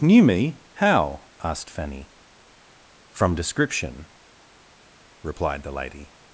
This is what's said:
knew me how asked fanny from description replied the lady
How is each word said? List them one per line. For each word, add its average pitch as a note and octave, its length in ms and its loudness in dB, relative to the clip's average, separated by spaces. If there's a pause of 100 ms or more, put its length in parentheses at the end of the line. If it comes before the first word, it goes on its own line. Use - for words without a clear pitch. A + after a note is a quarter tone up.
knew G3+ 200 8
me A#2+ 400 2 (120)
how F2+ 540 0 (140)
asked - 280 -6
fanny C#2 400 -10 (960)
from F2+ 260 0
description D#2 720 -4 (1200)
replied D2 400 -6
the C#2+ 80 -12
lady C#2 400 -12 (240)